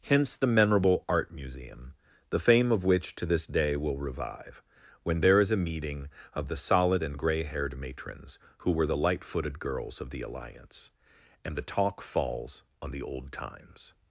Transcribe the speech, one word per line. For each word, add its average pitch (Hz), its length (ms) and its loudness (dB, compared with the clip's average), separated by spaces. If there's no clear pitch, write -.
Hence 143 320 4
the 135 120 2
memorable 104 600 6
Art 87 240 0
Museum, 64 600 -12
the - 80 0
fame 120 320 6
of 101 120 2
which 92 320 2
to - 100 -4
this 82 200 2
day 73 300 0
will 73 220 -2
revive, 64 640 -8
when 82 180 2
there 95 180 8
is 98 120 4
a 110 60 2
meeting 76 520 -4
of 76 140 -4
the 80 80 -4
solid 90 480 4
and 73 140 -6
gray 80 260 0
haired 71 340 -6
matrons 64 640 -10
who 92 120 0
were 80 160 2
the 73 100 0
light 85 260 0
footed 71 360 -6
girls 62 420 -6
of 65 80 -10
the 65 120 -8
Alliance, 60 680 -10
and 78 100 -4
the 76 60 -2
talk - 400 -2
falls 60 640 -4
on 69 100 -8
the 69 100 -8
old 67 300 -8
times. - 600 -14